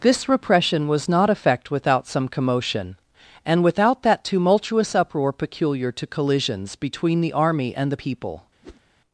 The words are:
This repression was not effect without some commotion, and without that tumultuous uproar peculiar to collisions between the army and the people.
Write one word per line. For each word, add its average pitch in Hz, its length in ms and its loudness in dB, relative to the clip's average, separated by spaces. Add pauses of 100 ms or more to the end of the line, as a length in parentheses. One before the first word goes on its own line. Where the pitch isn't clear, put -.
This 247 260 2
repression 175 600 2
was 151 200 -2
not 180 220 2
effect 147 400 0
without 135 380 0
some 131 200 -2
commotion, 123 720 -4 (480)
and 170 180 2
without 202 380 2
that 220 240 2
tumultuous 202 720 0
uproar 143 380 0
peculiar 139 580 -2
to - 160 -10
collisions 135 680 -2
between 165 440 -2
the 160 140 -2
army 151 420 0
and 139 160 -2
the 139 60 -4
people. 120 520 -8 (680)